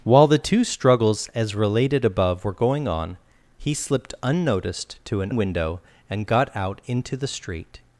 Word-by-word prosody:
While 135 +7 +9
the 155 0 +5
two 200 +11 +2
struggles 115 - +3
as 110 -2 -2
related 115 +6 +2
above 90 -2 +1
were 100 - -2
going 130 +7 0
on, 80 +3 -4 0.4
he 150 - -3
slipped 140 -3 -3
unnoticed 135 - -1
to 100 - -3
an 95 +1 -4
window 90 -6 -2 0.3
and 100 +2 -5
got 120 +3 +2
out 95 -1 -5
into 125 +2 -4
the 140 +1 -5
street. 85 -8 -9
115 Hz, 165 wpm, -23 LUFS, 95-135 Hz, 0.4 s, While